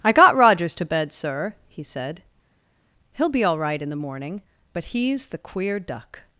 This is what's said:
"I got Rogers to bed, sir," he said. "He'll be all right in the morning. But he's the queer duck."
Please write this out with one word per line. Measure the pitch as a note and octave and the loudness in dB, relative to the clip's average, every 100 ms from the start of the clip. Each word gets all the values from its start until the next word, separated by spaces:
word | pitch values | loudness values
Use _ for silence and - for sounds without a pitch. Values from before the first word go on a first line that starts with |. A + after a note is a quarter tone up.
"I | A3 | 4
got | A#3 F#4 | 8 6
Rogers | C4 A#3 F3+ E3+ | 8 6 6 0
to | - | -4
bed, | E3 E3 D3+ | -2 -2 -2
sir," | - D3+ C3+ G3 - _ | -4 -6 -4 -6 -8 _
he | - | -14
said. | D3 C#3 C3 E3 _ _ _ _ _ _ _ _ _ | -10 -8 -8 -10 _ _ _ _ _ _ _ _ _
"He'll | - D#4+ | -4 0
be | C4 | 2
all | G3 D#3 | 0 0
right | D3+ D3+ | -2 -2
in | D3 | -4
the | D3 | -6
morning. | D3 C3+ C#3+ G3 _ _ _ | -8 -8 -10 -10 _ _ _
But | F3 - | -10 -6
he's | A#3+ B3+ C#4 - | -2 -2 -2 -6
the | - | -12
queer | - F#3+ G3 G3+ | -8 -6 -4 -6
duck." | F3+ A#2 - - _ | -8 -12 -12 -20 _